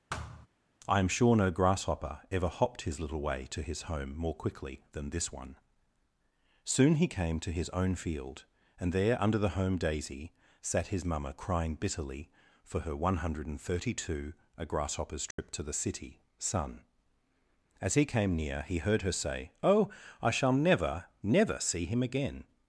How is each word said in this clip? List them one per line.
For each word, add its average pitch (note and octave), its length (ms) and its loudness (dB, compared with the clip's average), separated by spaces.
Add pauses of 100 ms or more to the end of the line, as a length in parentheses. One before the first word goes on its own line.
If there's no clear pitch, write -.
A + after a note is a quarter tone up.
(880)
I G2+ 100 4
am F#2+ 80 6
sure A#2+ 300 6
no F#2+ 160 6
grasshopper E2+ 720 0 (100)
ever F2+ 160 2
hopped - 340 0
his D#2+ 160 -4
little D#2 220 -4
way C2+ 300 -4
to D2 120 -6
his D2+ 200 -6
home C#2+ 340 -6
more D#2+ 180 -2
quickly - 480 -8 (100)
than C#2+ 180 -8
this E2 200 -4
one. C2+ 260 -14 (1080)
Soon D3 320 6
he F3 100 4
came E2 340 0
to F2+ 120 -6
his E2 160 -2
own F#2 260 2
field, C#2+ 540 -6 (340)
and F2 140 0
there G2+ 260 4
under G#2+ 180 4
the G2+ 120 4
home F#2 280 2
daisy D#2 540 -4 (300)
sat - 260 -2
his F2+ 160 -2
mamma D2 300 -2
crying E2 420 0
bitterly D2+ 540 -6 (340)
for - 160 -4
her D#2 160 -4
one F2 220 0
hundred D2+ 300 -4 (120)
thirty - 480 -4
two D2 240 -4 (240)
A E2+ 80 -8
Grasshopper's D2+ 640 -4
Trip - 260 -10
to - 100 -8
the D2 120 -6
City. - 480 -6 (160)
son. C2+ 460 -4 (1000)
As G2 120 0
he D3 120 6
came G2+ 300 2
near D2 260 -2
he F2 160 -2
heard G#2 240 2
her F2+ 100 0
say:" C2 400 -4 (120)
Oh, G3+ 260 4 (320)
I A#2+ 80 4
shall C3 240 2
never, B2+ 540 2 (140)
never A#2 380 2
see - 240 -2
him A#2 180 0
again." B2 440 -4 (240)